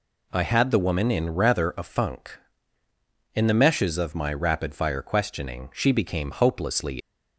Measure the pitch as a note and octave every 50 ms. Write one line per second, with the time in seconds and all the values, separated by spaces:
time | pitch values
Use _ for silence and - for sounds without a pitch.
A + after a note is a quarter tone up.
0 | _ _ _ _ _ _ - F#2 E2+ - A#2 A#2 B2 C3 B2+ G2+ F2+ F#2 F2+ F2+
1 | G#2 B2 A2+ E2 E2 E2 D#2+ F2 G#2 A#2+ A#2+ F2+ E2 E2+ - - E2+ - - -
2 | A#2 F2 B1+ - _ - - - _ _ _ _ _ _ _ _ _ _ _ _
3 | _ _ _ _ _ _ _ A2+ A2 A2 G#2+ A2 C3 D#3+ D#3 - G2+ F2+ D#2 F2
4 | E2+ D#2+ - E2 D2+ D2 D2 C#2+ E2 E2 D#2+ - D#2 D2 - - E2 D#2 C#2 C2+
5 | - - - G#2 G2 - - - C#2+ C2 A#1+ B1 C2 C2+ - - - C3+ B2+ A#2
6 | F2 - - D#2+ D2 C#2 C2+ - B2 - - - E2 C2+ - - - D2 C2+ B1
7 | _ _ _ _ _ _ _